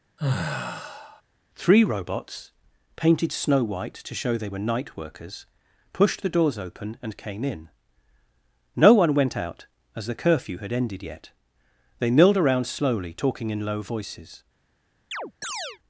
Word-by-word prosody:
Three 200 +6 +6
robots, 105 - -5 0.5
painted 165 0 +3
snow 140 -4 +2
white 105 -5 -5
to - - -11
show 120 -2 -1
they 110 -2 -6
were 100 0 -8
night 115 +6 -4
workers, 85 +4 -12 0.5
pushed 200 +2 +2
the 190 - -1
doors 160 -8 +2
open 100 +4 -9
and 110 -3 -8
came 105 +3 -8
in. 85 - -5 1.1
No 205 +9 +10
one 175 -9 +5
went 140 -3 +1
out 85 -2 -7 0.3
as 110 - -7
the 120 -1 -5
curfew 165 - +1
had 100 +4 -9
ended 120 -6 -3
yet. - - -12 0.7
They 120 - +1
milled 180 +10 +7
around 130 -7 +2
slowly 115 - -2
talking 120 -1 -3
in 105 -1 -4
low 105 0 -3
voices. 105 -1 -9
120 Hz, 135 wpm, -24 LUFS, 100-150 Hz, 1.1 s, No